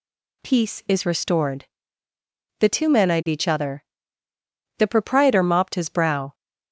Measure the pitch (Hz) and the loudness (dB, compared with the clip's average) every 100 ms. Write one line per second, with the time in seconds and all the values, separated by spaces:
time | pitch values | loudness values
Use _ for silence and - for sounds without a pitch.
0 | _ _ _ _ - 247 220 - - 190 | _ _ _ _ 0 0 0 -6 -4 -2
1 | 175 165 - 170 143 135 - _ _ _ | -2 -4 -2 0 0 -6 -14 _ _ _
2 | _ _ _ _ _ _ 214 - 311 262 | _ _ _ _ _ _ 0 2 2 2
3 | 185 165 160 156 - 156 143 139 _ _ | 2 0 -2 -4 -2 -2 -4 -8 _ _
4 | _ _ _ _ _ _ _ _ 208 226 | _ _ _ _ _ _ _ _ 0 0
5 | - 262 285 214 180 175 185 - 165 - | 0 2 4 4 2 2 0 -4 -4 -2
6 | 165 143 139 _ _ _ _ | 0 -2 -8 _ _ _ _